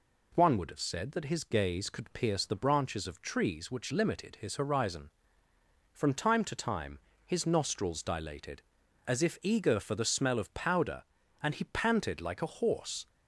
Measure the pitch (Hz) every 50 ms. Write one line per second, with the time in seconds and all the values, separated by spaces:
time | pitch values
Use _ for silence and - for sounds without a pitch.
0 | _ _ _ _ _ _ - - 170 170 127 101 82 - - - - - - 85
1 | 95 139 - 180 151 135 175 160 - _ 123 107 101 92 87 90 101 - - -
2 | 113 - _ - - 113 98 95 - - 107 95 - 135 147 143 135 - - 107
3 | - 95 82 - - - - 254 214 117 80 76 85 - 127 120 - - 131 185
4 | 226 175 98 - - 87 - - - 101 - - 143 143 147 135 120 98 85 78
5 | 73 76 _ _ _ _ _ _ _ _ _ _ _ _ _ _ _ _ _ -
6 | - 147 135 - - 220 226 226 214 - - - - 123 107 85 73 69 71 71
7 | _ _ _ _ _ - - - - 165 170 165 139 - - - 104 87 82 80
8 | - - 87 80 80 76 73 73 - 80 71 - _ _ _ _ _ _ _ _
9 | _ - 127 120 165 160 - - - 190 226 226 180 160 117 101 - - 110 98
10 | 113 - - - 135 131 123 113 98 - _ - - 160 180 180 147 85 69 64
11 | - _ _ _ _ _ _ _ - 151 147 - 175 _ - - - 226 233 214
12 | - 107 85 - 85 85 87 - 170 160 - - 240 220 - - - - - -
13 | - _ _ _ _